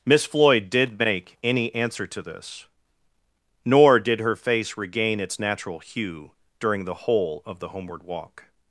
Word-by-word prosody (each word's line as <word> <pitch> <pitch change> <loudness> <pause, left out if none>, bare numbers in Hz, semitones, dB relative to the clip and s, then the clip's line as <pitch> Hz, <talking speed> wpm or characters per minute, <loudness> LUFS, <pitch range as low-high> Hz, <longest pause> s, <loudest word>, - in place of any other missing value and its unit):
Miss 150 +3 +4
Floyd 140 -10 +4
did 125 -4 +1
make 100 -6 -2
any 120 -1 0
answer 115 0 -4
to - - -11
this, - - -14 1.0
nor 140 +3 +7
did 115 -1 -1
her 110 0 -1
face 115 -2 -2
regain 110 +2 -3
its 95 - -6
natural 105 -5 -5
hue 80 - -10 0.3
during 105 -3 -2
the 90 - -7
whole 75 -3 -2
of 95 -2 -13
the - - -11
homeward 90 -3 -13
walk. - - -13
110 Hz, 160 wpm, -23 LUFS, 95-120 Hz, 1.0 s, nor